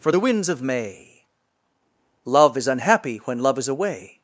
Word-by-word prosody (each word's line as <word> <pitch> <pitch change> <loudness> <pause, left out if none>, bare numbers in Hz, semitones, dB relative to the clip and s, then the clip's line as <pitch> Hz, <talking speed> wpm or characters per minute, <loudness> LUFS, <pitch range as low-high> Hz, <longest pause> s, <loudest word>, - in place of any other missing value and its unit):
For 155 - +1
the 175 +3 +4
winds 215 -6 0
of 165 -8 -4
May! 120 -7 -7 1.0
Love 145 +3 +5
is 135 -1 -4
unhappy 135 - +1
when 125 -2 -5
love 135 +1 +1
is 135 - -3
away! 175 +6 -5
135 Hz, 170 wpm, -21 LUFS, 125-180 Hz, 1.0 s, Love